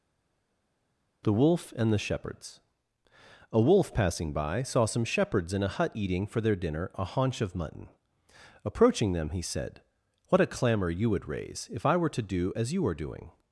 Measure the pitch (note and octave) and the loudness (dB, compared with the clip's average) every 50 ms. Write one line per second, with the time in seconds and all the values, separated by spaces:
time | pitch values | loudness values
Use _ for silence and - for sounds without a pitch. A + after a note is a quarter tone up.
0 | _ _ _ _ _ _ _ _ _ _ _ _ _ _ _ _ _ _ _ _ | _ _ _ _ _ _ _ _ _ _ _ _ _ _ _ _ _ _ _ _
1 | _ _ _ _ - A2 G#2 G#2+ C#3 D#3+ F3 E3 - - - - A2+ A2+ G#2+ G2 | _ _ _ _ 0 2 4 6 6 4 4 2 -2 -10 -4 0 2 2 2 2
2 | - - F2 - - - - _ - - - _ _ _ _ _ _ _ _ _ | 0 -2 -4 -4 -6 -10 -14 _ -16 -20 -20 _ _ _ _ _ _ _ _ _
3 | _ _ _ - - - - - - _ - A2+ A2+ C#3+ F#3+ G3 D3 - - - | _ _ _ -20 -20 -20 -20 -20 -18 _ 2 4 6 6 6 6 4 2 0 2
4 | G#2 F2 - - F2 D#2 C#2+ D2+ D2 D2+ F2 A#2 C3+ - - C3+ A2+ G#2 - A#2+ | 2 2 0 -2 -4 -2 -2 -2 -2 -2 -2 -4 -4 0 2 2 2 2 2 -2
5 | A#2 - - - - - - G#2 E2+ E2+ G2 G2 G2+ G2 - - F3 D#3 - A2+ | -2 0 0 0 0 2 0 -2 -2 0 -2 -2 -2 -2 0 -2 -2 -2 -2 -4
6 | G2+ F2+ F2+ F2+ G2+ - - A#2 G#2+ A2 G#2 F#2 F2+ E2 D2+ D#2+ F2+ - - - | -2 0 0 -2 -2 -2 -4 -2 0 0 0 0 -2 -4 -4 -4 -6 -6 -6 -8
7 | F#2 - - C3+ C3 C3 A#2+ - A2+ F#2 - F2+ D#2+ - - - F#2+ - _ _ | -8 -4 -2 -2 -2 -2 -2 -4 -6 -4 -4 -6 -6 -6 -8 -14 -18 -18 _ _
8 | _ _ _ _ _ _ _ - - - - - _ G#2 - - A3+ B3+ - - | _ _ _ _ _ _ _ -20 -20 -20 -20 -8 _ -8 4 6 6 6 6 2
9 | B2 G2 F2+ E2+ D#2 D2+ E2+ F#2 E2+ - - - B1 - - - _ _ _ _ | 0 0 0 0 -2 -2 -4 -6 -6 -6 -6 -6 -6 -8 -12 -16 _ _ _ _
10 | _ _ _ _ _ _ - F#3 F3 - - - C3+ A#2+ A2+ G#2 F#2 E2+ E2+ F2 | _ _ _ _ _ _ 2 2 2 2 0 0 2 2 2 2 0 -2 0 0
11 | A2+ A#2 G2+ E2 C#2+ C#2+ C#2+ A#1 G1+ G1+ - - - - A3+ A#2 - - E3 F3+ | 0 0 0 -2 -2 -6 -8 -8 -8 -10 -12 -14 -14 -10 -12 -2 0 2 2 2
12 | E3+ D3+ - - A2+ F#2+ G2 F2 F2 - - - A#2 B2 D#3+ G3 E3 G#2 E2 C#2 | 0 0 -2 -4 -4 -2 -2 0 0 0 -2 -2 -4 -2 -2 0 0 -2 -2 -4
13 | D2+ C2+ G#1+ G1+ - D#2+ _ _ _ _ | -6 -8 -8 -12 -14 -18 _ _ _ _